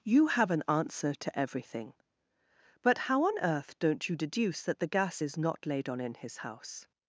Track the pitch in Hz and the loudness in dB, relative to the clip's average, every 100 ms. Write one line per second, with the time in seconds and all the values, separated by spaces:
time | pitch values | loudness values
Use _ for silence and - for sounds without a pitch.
0 | 214 254 302 240 214 165 - 151 165 - | 4 4 6 4 4 2 4 2 2 -2
1 | 147 135 - - 139 127 - 117 113 - | -4 -2 -4 -2 -2 -4 -6 -10 -10 -16
2 | _ _ _ _ _ _ _ _ 247 240 | _ _ _ _ _ _ _ _ 2 2
3 | - 262 349 427 180 151 - - 165 156 | 2 2 2 2 0 -2 -4 0 0 2
4 | - 156 156 226 214 156 - - 160 196 | -2 -2 -2 0 0 -2 -4 -2 -2 0
5 | 190 - 147 156 160 - 156 139 135 127 | -2 -2 -4 0 -2 -2 -4 -4 -4 -4
6 | 123 117 120 - 123 110 - - - _ | -6 -6 -12 -10 -10 -10 -14 -16 -18 _